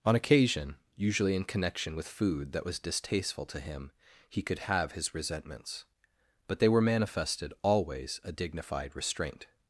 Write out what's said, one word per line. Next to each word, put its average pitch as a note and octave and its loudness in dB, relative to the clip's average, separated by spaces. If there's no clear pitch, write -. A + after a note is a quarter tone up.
On A2+ 6
occasion A#2 4
usually G2+ 2
in F#2+ 0
connection F2 -2
with D#2+ -6
food C#2+ 0
that E2+ -2
was F2+ -4
distasteful - -4
to D2 -10
him C#2+ -10
he - -4
could F2+ -4
have F2 0
his - -6
resentments; D2+ -8
but - -4
they A2 8
were A2+ 6
manifested A2 0
always D#2+ 2
a F2 -8
dignified D#2 -6
restraint. - -6